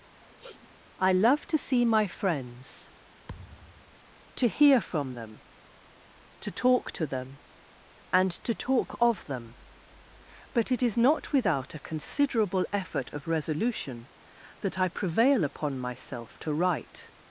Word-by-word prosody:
I 190 0 +4
love 230 +11 +4
to 310 - +2
see 245 -4 +2
my 220 -2 +4
friends, 135 -10 -4 1.4
to 245 - +3
hear 280 +1 +6
from 145 -10 -4
them, 115 -3 -11 1.0
to - - -5
talk 250 0 +2
to 160 - -2
them, 130 +1 -7 0.7
and 185 +1 +4
to 230 +6 -2
talk 260 +2 -1
of 235 -6 +3
them; 120 -4 -8 1.0
but 235 0 +1
it 250 - +1
is 240 -4 +1
not 275 +7 +3
without 160 - +1
a 155 - -8
considerable 200 - 0
effort 185 -10 -3
of 145 0 -8
resolution 155 - -2 0.5
that 190 -1 -3
I 185 - +3
prevail 210 - +2
upon 145 -1 -2
myself 125 -1 -7
to 155 -2 -3
write. 175 0 -2
185 Hz, 125 wpm, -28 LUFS, -, 1.4 s, hear